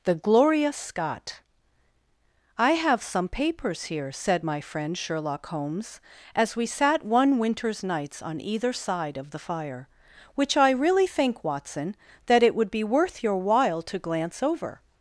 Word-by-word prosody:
The 180 Hz, -2 st, +2 dB
"Gloria 290 Hz, -, +4 dB
Scott" -, -, -7 dB, 1.2 s
"I -, -, +5 dB
have 315 Hz, -8 st, +2 dB
some 180 Hz, -1 st, -2 dB
papers 280 Hz, -, -3 dB
here," 145 Hz, -5 st, -6 dB
said 175 Hz, +4 st, -1 dB
my 150 Hz, -2 st, -3 dB
friend 155 Hz, +3 st, -6 dB
Sherlock 155 Hz, -4 st, -5 dB
Holmes, 165 Hz, +7 st, -7 dB, 0.3 s
as 225 Hz, +1 st, +1 dB
we 235 Hz, 0 st, -1 dB
sat 290 Hz, +6 st, +2 dB
one 255 Hz, +5 st, +4 dB
winter's 225 Hz, -2 st, -2 dB
nights 155 Hz, -6 st, -5 dB
on 160 Hz, -1 st, -7 dB
either 225 Hz, +5 st, -2 dB
side 170 Hz, -, -4 dB
of 140 Hz, +2 st, -11 dB
the 155 Hz, -, -10 dB
fire, 145 Hz, -7 st, -8 dB, 0.5 s
"which 280 Hz, +1 st, +1 dB
I 270 Hz, -2 st, +7 dB
really 350 Hz, +9 st, +4 dB
think, 280 Hz, -10 st, 0 dB
Watson, 145 Hz, +5 st, -6 dB, 0.3 s
that 240 Hz, -1 st, +6 dB
it 230 Hz, -, +7 dB
would 225 Hz, -3 st, 0 dB
be 215 Hz, -1 st, -2 dB
worth 285 Hz, -, +1 dB
your 200 Hz, -4 st, +1 dB
while 205 Hz, -3 st, +3 dB
to 190 Hz, +3 st, -7 dB
glance 165 Hz, +5 st, -5 dB
over. 305 Hz, +4 st, -3 dB
210 Hz, 160 wpm, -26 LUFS, 160-260 Hz, 1.2 s, I